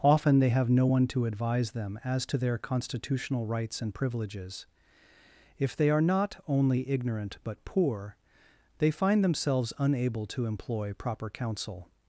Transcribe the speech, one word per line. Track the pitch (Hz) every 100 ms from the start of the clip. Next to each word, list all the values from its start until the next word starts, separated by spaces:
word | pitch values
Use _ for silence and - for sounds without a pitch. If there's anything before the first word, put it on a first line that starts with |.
Often | 143 151 151 135
they | 131
have | 123 120
no | 123 127
one | 131 123
to | 131 117
advise | 104 117 120 117
them | 117 101 104 127
as | 131 -
to | 131
their | 123 120
constitutional | - 127 - 120 - 131 - 127 110
rights | 113 113 -
and | 113
privileges. | - 131 120 104 101 92 - - _ _ _ _ - - - _ _
If | 135 -
they | 147
are | 151
not | 165 190 202 - -
only | 139 135 127 131
ignorant | 135 123 110 104 -
but | - 104 -
poor, | 190 160 104 104 - _ _ _ _ _ _
they | 156
find | - 190 214
themselves | 190 160 - 131 117 -
unable | 139 135 127 113 107
to | - 117
employ | 107 - 113 104
proper | 98 127 110 110
counsel. | - 120 104 - 90 90 _